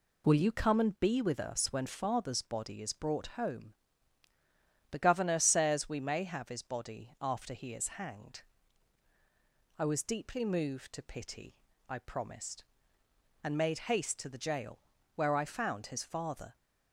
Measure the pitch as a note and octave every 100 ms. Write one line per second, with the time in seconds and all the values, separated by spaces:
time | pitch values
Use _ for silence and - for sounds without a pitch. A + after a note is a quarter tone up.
0 | _ _ D3+ D3+ G3 - A3+ A3 A3+ -
1 | F#3+ B3 G#3 C3 - A2+ - C3 C3 -
2 | G3 A#3+ E3 B2 - A2 A2 G#2+ G#2+ -
3 | D#3 D3+ - - A3 A#2 A2 - _ _
4 | _ _ _ _ _ _ _ _ _ D3
5 | F3+ F3 F3+ E3 - F3 D#3 D3+ - D3
6 | C3+ D#3 F#3 E3 A#2 A#2+ - B2 A2+ A2
7 | A2 - C3+ B2 - B2 C3 A2+ B2+ -
8 | F3+ G#2+ G#2+ - - _ _ _ _ _
9 | _ _ _ _ _ _ _ - D3+ D3+
10 | - A3 - B3+ A3 F3 D3 C3 - -
11 | - B2+ - - - _ _ _ - B2+
12 | - C3+ G#2+ G#2+ - - _ _ _ _
13 | _ _ _ _ D3+ D3 D#3+ D#3+ - A#3
14 | - - C#3 B2+ D#3+ D3 A2 - _ _
15 | _ - D3+ D3 D3 - A3 G#2+ - B2+
16 | - E3 E3 C#3 - - _ _ _